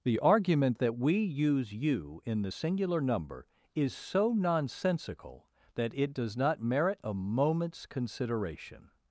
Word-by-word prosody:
The 115 Hz, -3 st, +2 dB
argument 165 Hz, -, +5 dB
that 120 Hz, -2 st, +1 dB
we 145 Hz, +9 st, +3 dB
use 145 Hz, -, +1 dB
you 105 Hz, -, -2 dB
in 110 Hz, -2 st, -1 dB
the 95 Hz, -2 st, -3 dB
singular 175 Hz, -, -1 dB
number 110 Hz, -, -3 dB, 0.3 s
is 140 Hz, -4 st, 0 dB
so 210 Hz, +5 st, +1 dB
nonsensical 170 Hz, -, -2 dB, 0.2 s
that 115 Hz, -1 st, -2 dB
it 140 Hz, 0 st, -1 dB
does 115 Hz, -5 st, -4 dB
not 145 Hz, +3 st, +1 dB
merit 145 Hz, -, +1 dB
a 105 Hz, -, -4 dB
moment's 145 Hz, -, 0 dB
consideration. 115 Hz, -, -5 dB
135 Hz, 140 wpm, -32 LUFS, 115-165 Hz, 0.3 s, argument